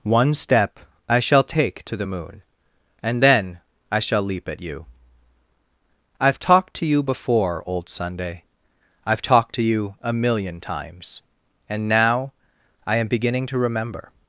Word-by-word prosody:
One 115 +7 +4
step 150 - +2 0.3
I 120 +1 +4
shall 135 +2 +5
take 155 -3 -2
to - - -6
the 105 -2 -5
moon, 95 +1 -9 0.6
and 120 +2 -1
then 105 -11 +5 0.3
I 110 - +2
shall 110 -1 +1
leap 95 -2 -6
at - - -8
you. - - -10 1.4
I've 135 0 +4
talked 185 0 +4
to 165 - -3
you 145 -2 +2
before, 115 -10 -1
old 90 -1 -6
Sunday, 90 -1 -7 0.6
I've - - 0
talked 115 0 +4
to 120 - -1
you 110 -3 -1
a 115 0 -3
million 105 -8 -1
times, 85 +1 -6 0.5
and 110 +1 -4
now 115 +4 +3 0.6
I 105 - +2
am 115 -1 0
beginning 120 +2 -1
to 130 -1 -4
remember. 115 -2 -3
115 Hz, 150 wpm, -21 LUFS, 95-125 Hz, 1.4 s, shall